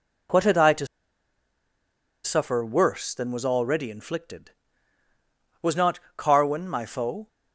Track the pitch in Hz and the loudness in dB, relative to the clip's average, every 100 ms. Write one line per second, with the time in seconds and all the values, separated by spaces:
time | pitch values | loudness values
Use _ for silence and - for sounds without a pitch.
0 | _ _ _ 180 202 170 156 147 139 _ | _ _ _ 2 4 6 4 4 -6 _
1 | _ _ _ _ _ _ _ _ _ _ | _ _ _ _ _ _ _ _ _ _
2 | _ _ - 160 - 120 113 127 170 - | _ _ -2 -2 0 -4 0 2 2 0
3 | - - 123 123 131 127 120 156 127 107 | -12 -8 -6 -4 -2 0 0 -2 -4 -12
4 | - 160 - 87 - _ _ _ _ _ | -10 -10 -10 -18 -18 _ _ _ _ _
5 | _ _ _ _ _ _ 165 156 180 - | _ _ _ _ _ _ -4 0 0 -2
6 | _ - 156 143 147 151 185 135 113 - | _ -6 2 4 4 -2 -6 -8 -8 -4
7 | 120 180 214 _ _ | -4 -6 -14 _ _